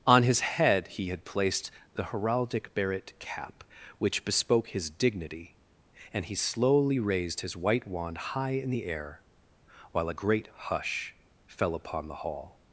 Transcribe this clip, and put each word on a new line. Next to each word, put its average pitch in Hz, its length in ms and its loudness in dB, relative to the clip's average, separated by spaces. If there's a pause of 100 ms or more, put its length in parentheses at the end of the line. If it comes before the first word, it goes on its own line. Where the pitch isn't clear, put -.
On 127 180 10
his 120 160 4
head 110 480 2
he 95 220 -4
had 90 160 -6
placed - 440 0 (240)
the 98 120 -4
heraldic 117 680 -2
barret 95 460 -2
cap - 440 -12 (360)
which - 260 0
bespoke 113 440 2
his 87 200 -4
dignity, 85 720 -4 (520)
and 101 140 -4
he 104 100 -8
slowly 139 640 2
raised 92 420 0
his 90 140 -8
white 104 320 0
wand 85 300 -6
high 135 340 -4
in 135 200 -2
the 117 140 -2
air, 76 380 -8 (680)
while 82 180 0
a 82 60 -2
great 107 420 0
hush - 600 -6 (300)
fell 85 300 -2
upon 78 320 -6
the 76 80 -10
hall. 71 460 -10 (120)